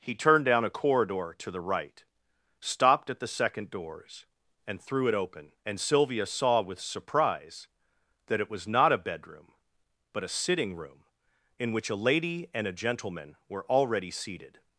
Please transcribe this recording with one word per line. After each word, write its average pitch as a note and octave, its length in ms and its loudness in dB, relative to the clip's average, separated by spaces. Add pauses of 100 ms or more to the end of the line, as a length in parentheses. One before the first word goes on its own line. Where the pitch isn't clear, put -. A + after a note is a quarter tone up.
He A#2+ 140 -8
turned D#3 300 6
down A#2+ 200 6
a G2+ 60 -2
corridor G2 680 2
to - 140 -8
the F2+ 100 -4
right, F2 420 -4 (560)
stopped - 520 4
at B2 80 -8
the A#2+ 80 -4
second A2 420 -2
doors, E2 560 -12 (400)
and G2+ 160 -8
threw C3+ 260 0
it A2+ 60 4
open, F2+ 400 -4 (140)
and G2+ 120 -4
Sylvia B2+ 460 2
saw A#2+ 380 2
with F#2 180 -8
surprise F#2 880 -2 (580)
that G#2+ 140 0
it G#2 80 -2
was G2 180 -8
not B2+ 260 4
a A#2 60 2
bedroom, D#2+ 540 -10 (640)
but G2+ 100 -4
a - 40 -8
sitting D3 460 -2
room, C#2+ 300 -14 (540)
in A#2 140 -2
which A2 180 -2
a A2+ 40 0
lady E3 600 -2
and A2 120 -2
a F#2+ 60 -2
gentleman F2+ 640 -6 (100)
were G2 200 -8
already A2+ 440 0
seated. E2 500 -12 (180)